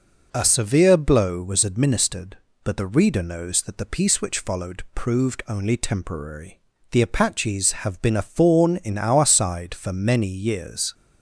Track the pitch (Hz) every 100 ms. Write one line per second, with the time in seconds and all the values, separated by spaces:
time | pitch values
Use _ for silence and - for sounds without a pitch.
0 | _ _ _ 123 98 - 104 143 185 180
1 | 147 131 95 87 90 98 104 95 143 113
2 | - 92 92 - _ _ - 104 95 120
3 | 208 120 85 85 87 87 - - 98 -
4 | 101 - 101 - - 92 90 90 - -
5 | - 120 131 - - 104 98 120 - 101
6 | 82 78 73 76 87 - _ _ _ 120
7 | 113 - 220 - 113 98 95 - 107 87
8 | 117 107 - - 170 165 170 175 110 101
9 | 107 139 143 - 92 87 87 - 107 92
10 | 104 123 98 95 107 98 82 - - -
11 | _ _